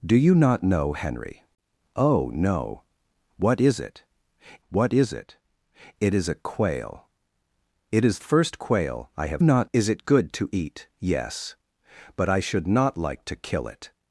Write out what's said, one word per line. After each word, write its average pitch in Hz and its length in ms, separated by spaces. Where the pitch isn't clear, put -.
"Do 95 100
you 156 200
not 135 280
know, 78 300
Henry?" 60 520
"Oh, 110 380
no! 73 500
what 110 220
is 127 200
it 58 240
what 104 220
is 127 200
it?" - 240
"It 101 120
is 90 160
a 80 60
quail." 64 720
"It 110 140
is 107 140
first - 400
quail 67 580
I 76 120
have 78 160
not. 139 300
Is 110 160
it - 180
good 123 280
to - 180
eat?" 85 360
"Yes; 69 560
but 92 120
I 95 120
should 92 260
not 123 320
like 76 280
to - 100
kill 62 320
it." - 240